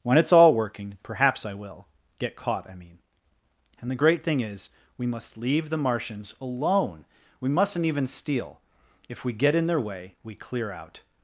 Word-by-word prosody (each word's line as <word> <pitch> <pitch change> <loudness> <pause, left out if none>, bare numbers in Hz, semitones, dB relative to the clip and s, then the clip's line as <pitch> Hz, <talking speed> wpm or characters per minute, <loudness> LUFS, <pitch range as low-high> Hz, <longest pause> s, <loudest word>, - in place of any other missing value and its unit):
When 125 +3 +4
it's 165 +3 +5
all 170 -2 +11
working, 100 -2 -5
perhaps 135 -3 +2
I 105 - -6
will. 100 -1 -13 0.3
Get - - -4
caught, - - -4
I 95 - -15
mean. 85 -1 -19 0.8
And 125 - -5
the 130 - -2
great 160 +5 +4
thing 155 -5 +1
is, 105 -4 -6 0.3
we 125 - -4
must 115 -2 -6
leave 145 +7 -1
the 160 - -1
Martians 115 -6 -3
alone. 130 - -1 0.4
We 130 - -2
mustn't 175 +1 +1
even 145 -4 0
steal. 135 0 -4 0.5
If - - -12
we 125 - -2
get 145 +8 +2
in 165 0 +2
their 165 -2 +1
way, 95 -5 -8
we 110 -2 -12
clear 115 -4 -6
out. - - -13
125 Hz, 185 wpm, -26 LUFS, 105-150 Hz, 0.8 s, all